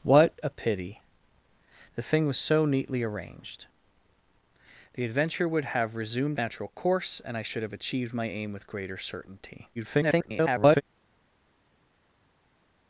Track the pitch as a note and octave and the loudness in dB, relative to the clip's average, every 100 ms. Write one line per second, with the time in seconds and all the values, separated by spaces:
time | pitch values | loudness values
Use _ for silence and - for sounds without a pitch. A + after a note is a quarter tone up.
0 | C#3 C#3+ E3+ - D3 - A#2 G2 F2+ - | 8 8 8 2 -8 -4 -2 -2 -6 -12
1 | _ _ _ _ _ _ _ - - - | _ _ _ _ _ _ _ -20 -12 -10
2 | - D#3 D3+ C3 - D#3 D#3 C3+ - B2+ | 0 0 2 0 2 2 4 0 -2 -4
3 | A2+ G#2 F#2+ - - - - _ _ _ | -4 -6 -10 -16 -18 -18 -20 _ _ _
4 | _ _ _ _ _ _ - - - - | _ _ _ _ _ _ -20 -20 -16 -6
5 | A#2+ A#2+ D#3+ - E3+ D#3+ C#3 B2+ A2+ A2+ | -2 0 0 0 0 0 0 -2 -2 -2
6 | G#2+ A#2+ D3 C#3 A2+ - G2+ - F3+ F#3 | -4 -2 0 -2 -4 -6 -10 -2 0 0
7 | - - - A2+ G#2+ A#2+ G#2+ G#2 - C3 | -2 -8 -6 -6 -4 -4 -6 -6 -4 -4
8 | A#2+ A#2 A2+ F#2+ G#2+ G2 - G#2 F#2 F#2+ | -2 -4 -4 -4 -6 -8 -8 -8 -6 -8
9 | - F#2 - G2 - - - A#2 A2 D3 | -8 -10 -12 -18 -16 -18 -12 -10 0 2
10 | D#3 E3+ - A2 D#3+ B2 C#3+ D#3 - _ | 4 2 0 0 2 6 6 6 2 _
11 | _ _ _ _ _ _ _ _ _ _ | _ _ _ _ _ _ _ _ _ _
12 | _ _ _ _ _ _ _ _ | _ _ _ _ _ _ _ _